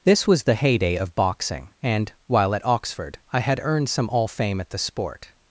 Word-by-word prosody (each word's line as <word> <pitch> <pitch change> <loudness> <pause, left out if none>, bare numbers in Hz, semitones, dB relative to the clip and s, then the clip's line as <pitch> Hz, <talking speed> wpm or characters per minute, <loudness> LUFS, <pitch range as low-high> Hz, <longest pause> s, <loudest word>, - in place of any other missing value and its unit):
This 200 +2 +6
was 185 - +5
the 120 - +4
heyday 110 -9 +2
of 95 -1 -4
boxing, 95 +2 -1
and, 110 -4 0
while 105 -5 +3
at 100 - -5
Oxford, 120 -2 -2
I 130 - +1
had 130 +1 0
earned 150 0 0
some 120 -2 0
all 120 -2 +1
fame 100 -2 -3
at 90 - -9
the - - -6
sport. - - -5
115 Hz, 205 wpm, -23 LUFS, 100-135 Hz, -, This